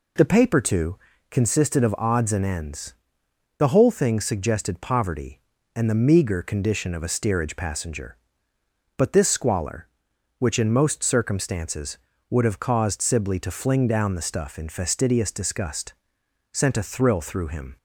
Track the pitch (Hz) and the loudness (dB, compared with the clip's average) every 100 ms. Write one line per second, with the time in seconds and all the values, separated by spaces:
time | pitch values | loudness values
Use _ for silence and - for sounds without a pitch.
0 | _ - - 208 247 147 - 92 80 92 | _ 2 4 6 4 2 2 0 -2 -6
1 | _ _ _ - 117 - 147 143 117 101 | _ _ _ 0 2 2 2 2 2 0
2 | 113 120 110 104 95 90 76 73 - _ | 0 0 0 0 -2 -4 -6 -12 -16 _
3 | _ _ _ _ _ _ 143 180 240 - | _ _ _ _ _ _ 2 6 6 4
4 | 131 110 - 107 104 107 - 90 - 123 | 0 0 -2 -2 0 0 -2 -6 -2 -2
5 | 98 78 67 - _ _ _ 113 113 110 | 0 -6 -10 -16 _ _ _ -2 0 2
6 | 127 170 123 90 87 104 101 101 92 85 | 6 6 4 -2 -2 -2 0 -2 -4 -6
7 | 80 - 110 92 78 - 87 78 85 78 | -6 -4 0 0 -2 -6 -6 -6 -8 -10
8 | 60 - _ _ _ _ _ _ _ - | -14 -18 _ _ _ _ _ _ _ -2
9 | - 190 202 - 131 95 73 - - _ | 2 4 4 0 0 0 -2 -10 -18 _
10 | _ _ _ _ 123 - 110 120 151 - | _ _ _ _ 0 2 2 2 2 0
11 | - 127 - 98 - 90 80 78 71 - | 0 0 0 -4 -4 -6 -6 -8 -10 -12
12 | _ _ _ 123 117 95 - 117 110 - | _ _ _ 0 0 -2 -2 0 0 -2
13 | - 123 98 92 95 - 127 135 123 110 | 0 0 0 -4 -4 -4 0 2 2 2
14 | 104 90 - 90 73 - 80 - 87 - | 0 -2 -4 -6 -8 -10 -10 -6 -4 0
15 | 131 123 104 - 95 - 85 - - _ | 2 2 0 -4 -6 -4 -6 -8 -12 _
16 | _ _ _ _ _ - 143 117 - - | _ _ _ _ _ 0 0 0 -4 0
17 | 127 95 - 98 82 80 65 62 | 2 2 -2 -6 -4 -6 -10 -16